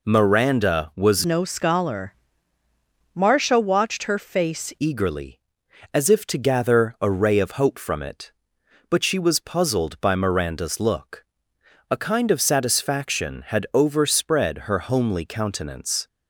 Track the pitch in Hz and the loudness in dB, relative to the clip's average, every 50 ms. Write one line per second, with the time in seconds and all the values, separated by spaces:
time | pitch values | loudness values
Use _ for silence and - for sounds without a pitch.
0 | _ 107 110 110 104 98 101 110 123 139 135 120 101 95 82 80 78 - _ - | _ 4 4 4 6 6 4 4 4 2 2 2 2 2 2 0 -2 -6 _ 2
1 | 92 107 104 185 180 170 165 170 185 - - - - 165 165 180 180 156 113 98 | 2 4 4 4 0 0 0 -2 -2 -4 -6 -2 0 0 0 0 0 -2 -6 -8
2 | 95 98 _ _ _ _ _ _ _ _ _ _ _ _ _ _ _ _ _ _ | -10 -12 _ _ _ _ _ _ _ _ _ _ _ _ _ _ _ _ _ _
3 | _ _ _ 170 185 208 254 294 - - 262 233 214 190 190 196 220 - - - | _ _ _ 0 2 4 4 2 2 2 2 2 2 2 2 2 2 0 -4 -8
4 | - - 202 202 - - - 190 175 160 160 - - - - _ 143 160 143 110 | -4 -4 -6 -6 -6 -4 -2 -2 -2 -2 -4 -8 -10 -12 -6 _ -2 -2 0 0
5 | 98 87 76 71 69 67 - _ _ _ _ _ _ _ _ - - _ - 147 | -2 -2 -2 -6 -10 -12 -16 _ _ _ _ _ _ _ _ -20 -20 _ -2 0
6 | 139 170 214 214 - - - 139 117 135 131 123 117 123 120 117 113 110 - _ | 4 4 4 2 2 -6 -8 -2 0 0 2 2 2 4 4 4 4 2 -2 _
7 | 113 101 98 92 104 107 104 101 92 87 - - 139 135 - - - - 82 76 | -2 0 2 2 2 4 4 4 2 0 0 0 0 0 0 -4 -6 -6 -6 -4
8 | 71 71 - _ - - _ _ _ _ _ _ _ _ _ _ _ _ 170 175 | -6 -10 -12 _ -20 -20 _ _ _ _ _ _ _ _ _ _ _ _ -2 -2
9 | - - 190 190 170 170 156 - _ - - 170 180 151 113 90 80 78 - _ | 0 -2 -4 0 0 0 0 0 _ -4 -2 0 0 0 0 -2 -2 -2 -6 _
10 | - 98 95 92 98 95 90 92 87 85 82 76 87 76 - - 107 113 95 71 | 0 0 2 2 2 2 2 0 0 -2 -4 -6 -6 -6 -4 -2 0 -2 -2 -2
11 | - _ - - _ _ _ _ _ _ _ _ _ _ _ _ _ _ 127 - | -6 _ -20 -20 _ _ _ _ _ _ _ _ _ _ _ _ _ _ -6 -4
12 | - 165 214 240 240 220 185 131 - - 151 135 127 117 - - - - 139 139 | -2 -4 -2 -2 2 0 0 0 2 0 2 0 0 0 -2 -2 -2 -2 -4 -4
13 | 135 - - - 85 73 67 64 67 - - 107 95 - - 127 147 151 143 151 | -4 -6 -6 -6 -4 -6 -8 -12 -10 -4 -4 -4 -4 0 2 2 2 2 2 0
14 | 147 139 - - - - 160 147 113 82 71 - - - 101 90 - - 127 131 | 0 2 0 -2 0 0 0 0 0 -2 -4 -6 -4 -4 -4 -4 -2 0 0 0
15 | 123 113 98 87 80 _ - 113 110 104 - - 78 73 67 64 - - - - | 2 0 -2 -2 -4 _ -6 -6 -6 -4 -4 -6 -8 -10 -10 -10 -8 -6 -6 -6
16 | - _ _ _ _ | -6 _ _ _ _